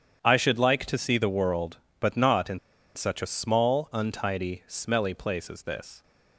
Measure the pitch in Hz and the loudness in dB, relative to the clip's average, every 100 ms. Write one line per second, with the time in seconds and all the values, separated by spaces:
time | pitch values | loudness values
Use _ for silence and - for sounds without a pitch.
0 | _ _ 117 127 139 117 127 139 - 131 | _ _ 4 6 4 4 4 2 -2 -4
1 | - 120 104 98 92 87 85 - _ _ | 0 2 2 2 0 0 -4 -10 _ _
2 | 107 120 127 113 101 92 _ _ _ - | -2 2 4 2 0 -8 _ _ _ -6
3 | 104 - - - 113 113 120 135 156 113 | -4 -4 -6 -6 0 2 2 0 -2 -4
4 | 110 - 101 95 90 90 _ - - 117 | -4 -4 -4 -2 -4 -6 _ -12 -2 0
5 | 98 90 107 90 - - - 73 - - | 0 -4 -4 -4 -6 -12 -8 -10 -10 -20
6 | _ _ _ | _ _ _